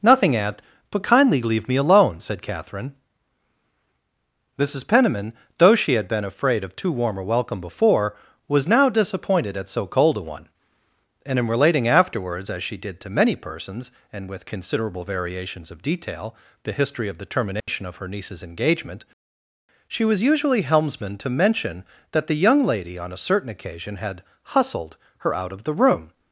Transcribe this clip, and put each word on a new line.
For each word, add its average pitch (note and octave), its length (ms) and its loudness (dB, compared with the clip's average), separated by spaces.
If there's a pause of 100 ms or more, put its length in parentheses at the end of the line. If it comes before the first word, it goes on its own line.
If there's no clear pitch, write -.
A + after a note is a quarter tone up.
"Nothing, A3 320 6
aunt, G#2 260 -2 (280)
but - 140 -4
kindly A#3+ 380 6
leave A2 260 0
me B2+ 80 0
alone," C#3 460 4
said G2+ 220 -6
Catherine. G2+ 540 -8 (1600)
Missus C#3 280 -2
Penniman, B2 500 2 (240)
though G3+ 180 8
she D#3 180 0
had G#2 140 0
been G#2+ 160 0
afraid A2 400 0
of F2+ 100 -10
too F3+ 180 -4
warm A#2 260 -2
a F#2+ 60 -6
welcome A2+ 360 -2
before, G#2+ 560 2 (320)
was C#3+ 200 2
now C4 200 4
disappointed F#3 680 0
at F#2+ 100 -6
so G#2+ 180 -2
cold C#3 300 4
a G2 60 -4
one; D#2 260 -12 (800)
and C3+ 120 0
in A#2+ 100 0
relating B2+ 380 2
afterwards, G2 640 0
as F#2 140 -8
she - 160 -10
did F#2+ 220 -10
to G2 100 -14
many E3 260 0
persons, G2 560 -12 (200)
and G2 180 -10
with F#2+ 160 -12
considerable G2 580 -6
variations F2+ 680 -8
of E2 100 -16
detail, A2 540 -6 (260)
the G#2+ 160 -6
history C3 300 -2
of F2+ 100 -8
the G2 80 -12
termination G2+ 580 -4
of F2+ 120 -8
her F#2+ 120 -10
niece's F#2+ 360 -10
engagement, F#2+ 600 -4 (840)
she - 180 -2
was G#3 160 2
usually C#4 400 2
helmsman C#3 560 0
to - 100 -6
mention B2+ 560 0 (280)
that D3+ 160 0
the D#3 100 0
young B3 260 4
lady, F2+ 360 -2
on F2+ 120 -8
a F2+ 120 -8
certain F3 260 0
occasion, F#2+ 460 -10
had F#2+ 280 -8 (300)
"hustled" - 420 0 (220)
her - 160 -4
out F2+ 180 -6
of G2 120 -14
the D3+ 100 -4
room. E3 380 0 (200)